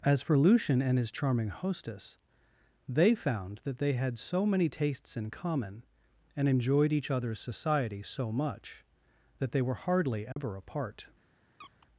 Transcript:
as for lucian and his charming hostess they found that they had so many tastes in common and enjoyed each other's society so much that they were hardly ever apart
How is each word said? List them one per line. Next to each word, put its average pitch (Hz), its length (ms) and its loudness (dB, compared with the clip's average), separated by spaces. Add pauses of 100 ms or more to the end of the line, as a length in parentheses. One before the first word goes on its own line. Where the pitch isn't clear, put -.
as 143 200 2
for 156 120 4
lucian 147 460 6
and 131 160 4
his 120 140 0
charming 120 380 0
hostess - 680 -8 (720)
they 160 240 6
found 107 520 -4
that 135 120 -4
they 143 160 0
had 123 240 -2
so 190 300 -2
many 185 200 2
tastes - 520 -4
in 110 120 -4
common 120 540 -4 (540)
and 143 100 2
enjoyed 139 460 4
each 147 160 -2
other's 120 280 -2
society 117 640 -2
so 113 300 -6
much 123 540 -6 (540)
that 131 120 -2
they 139 80 0
were 127 140 0
hardly 135 520 0
ever 123 300 -6
apart 107 540 -8 (880)